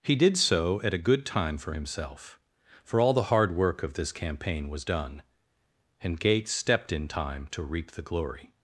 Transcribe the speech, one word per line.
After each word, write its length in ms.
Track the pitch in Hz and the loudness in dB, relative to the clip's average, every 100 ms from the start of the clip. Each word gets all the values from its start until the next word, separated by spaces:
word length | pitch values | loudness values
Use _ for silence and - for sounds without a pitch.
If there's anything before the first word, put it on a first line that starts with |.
He 120 | - | 2
did 220 | 135 180 185 | 6 6 6
so 440 | - 85 85 98 | 4 4 4 0
at 140 | 107 | 0
a 100 | 90 | 0
good 200 | 85 139 135 | 2 2 2
time 300 | - 80 76 | -2 0 -4
for 180 | - | -6
himself, 640 | 78 73 - 76 - - - _ _ _ - | -6 -6 -8 -8 -12 -20 -20 _ _ _ -20
for 160 | - 113 | -2 2
all 120 | 123 | 4
the 220 | 127 101 | 4 4
hard 220 | 113 104 85 | 4 4 2
work 260 | 92 82 | 0 0
of 120 | 76 | -6
this 180 | 73 80 | -4 -6
campaign 560 | - 78 73 - 80 71 | -4 -6 -4 -4 -4 -4
was 160 | 76 | -6
done, 420 | - 85 69 71 _ _ _ _ _ _ _ _ | -2 -2 -4 -10 _ _ _ _ _ _ _ _
and 180 | 92 80 | -6 0
Gates 320 | 104 110 107 | 2 2 0
stepped 400 | - - 117 - | -4 0 0 0
in 160 | 76 76 | -4 -2
time 400 | - 71 69 73 | -4 -4 -6 -10
to 120 | - | -8
reap 300 | 73 82 82 | -6 -6 -6
the 80 | - | -14
glory. 500 | 76 85 73 - - _ | -6 -4 -4 -8 -18 _